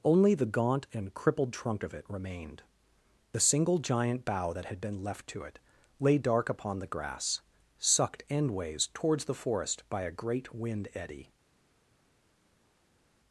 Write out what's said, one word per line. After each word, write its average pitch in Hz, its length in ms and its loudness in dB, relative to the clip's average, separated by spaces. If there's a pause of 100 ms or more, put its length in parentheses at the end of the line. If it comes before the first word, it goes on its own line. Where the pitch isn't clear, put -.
Only 190 300 8
the 139 140 2
gaunt 120 460 0
and 101 200 -6
crippled 143 400 0
trunk 107 300 -4
of 82 100 -8
it 80 160 -12
remained. 90 540 -8 (720)
The 117 60 -2
single 165 380 4
giant 120 480 0
bough 90 280 -2
that 90 160 -6
had 104 120 -8
been 101 240 -6
left 101 240 -8
to 90 160 -10
it 76 160 -14 (400)
lay 143 180 6
dark 117 300 2
upon 101 320 -4
the 92 80 -6
grass, 73 540 -6 (360)
sucked - 520 2
endways 95 640 -2
towards 156 320 0
the 135 100 -2
Forest - 540 -2
by 98 140 -2
a 87 80 -4
great 117 440 -6
wind 110 400 -4
eddy. 78 360 -10 (2000)